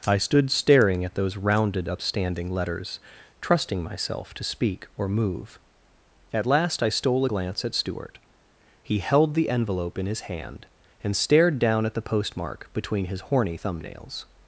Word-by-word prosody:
I 100 Hz, 0 st, +5 dB
stood 135 Hz, +7 st, +3 dB
staring 120 Hz, -10 st, +5 dB
at 90 Hz, -, -9 dB
those 95 Hz, +1 st, -2 dB
rounded 100 Hz, -2 st, +1 dB
upstanding 90 Hz, -1 st, -3 dB
letters, 90 Hz, -2 st, -4 dB, 0.4 s
trusting 120 Hz, -, +1 dB
myself -, -, -6 dB
to -, -, -9 dB
speak -, -, -2 dB
or 100 Hz, -, -2 dB
move. 100 Hz, -3 st, -3 dB, 0.7 s
At -, -, 0 dB
last 155 Hz, +6 st, +2 dB
I 115 Hz, -, +3 dB
stole 130 Hz, +3 st, +2 dB
a -, -, +3 dB
glance 100 Hz, -6 st, -2 dB
at -, -, -4 dB
Stuart. -, -, -3 dB, 0.6 s
He 105 Hz, -, -1 dB
held 145 Hz, -, +3 dB
the 160 Hz, 0 st, +2 dB
envelope 95 Hz, -8 st, -2 dB
in 95 Hz, -, -2 dB
his 110 Hz, +2 st, -3 dB
hand, 85 Hz, -4 st, -10 dB, 0.4 s
and 100 Hz, -1 st, -1 dB
stared 160 Hz, -1 st, +5 dB
down 110 Hz, -2 st, +2 dB
at 110 Hz, -, -4 dB
the 115 Hz, -, -3 dB
postmark 105 Hz, -1 st, -4 dB
between 100 Hz, -3 st, -3 dB
his 95 Hz, 0 st, -7 dB
horny 115 Hz, -9 st, 0 dB
thumbnails. 85 Hz, -3 st, -8 dB
105 Hz, 160 wpm, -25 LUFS, 95-125 Hz, 0.7 s, I